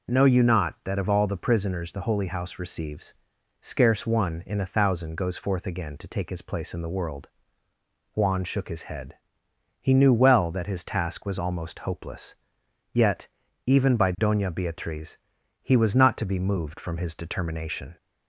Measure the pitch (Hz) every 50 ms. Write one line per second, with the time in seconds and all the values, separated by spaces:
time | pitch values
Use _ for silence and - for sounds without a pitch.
0 | _ - 120 131 139 139 127 123 120 120 117 104 87 80 - _ _ 95 98 98
1 | 92 98 101 104 104 95 101 - - - 120 107 98 101 92 87 85 - - 98
2 | 87 117 107 101 98 87 - 90 87 - - - 90 - - - 82 76 76 76
3 | - - - _ _ _ _ _ _ _ _ _ - - - - 127 117 110 -
4 | - 113 113 113 101 85 82 82 90 - 104 101 98 - - 110 104 98 92 85
5 | 85 78 82 - 95 92 90 - - 101 95 87 - 98 85 90 82 76 73 -
6 | - - - 101 87 - 92 87 - - - 85 78 - - 85 82 82 90 95
7 | 87 80 71 69 - _ _ _ _ _ _ _ _ _ _ _ _ _ _ _
8 | _ _ _ 110 104 95 95 92 92 - - 104 - - 85 82 - - 80 69
9 | 67 67 - _ _ _ _ _ _ _ _ _ _ _ _ _ _ 135 131 131
10 | 139 135 123 110 127 135 127 107 87 82 82 92 85 95 98 87 - - - 98
11 | 85 82 - - - 101 95 95 87 90 90 87 82 80 - - - - 90 _
12 | - 71 58 - - - - _ _ _ _ _ _ _ _ _ _ _ _ 120
13 | 113 104 92 - - _ _ _ _ _ _ _ _ - 135 139 127 135 123 107
14 | 101 92 90 - 110 107 107 104 98 92 82 90 90 85 80 - - 82 80 78
15 | 78 - - _ _ _ _ _ _ _ _ _ _ - 131 117 113 104 101 131
16 | 131 127 - - 107 92 98 90 92 98 101 90 80 76 - - - 90 87 82
17 | 90 82 - - 85 82 - 95 87 82 80 80 80 80 - - - - 87 _
18 | _ _ _ _ _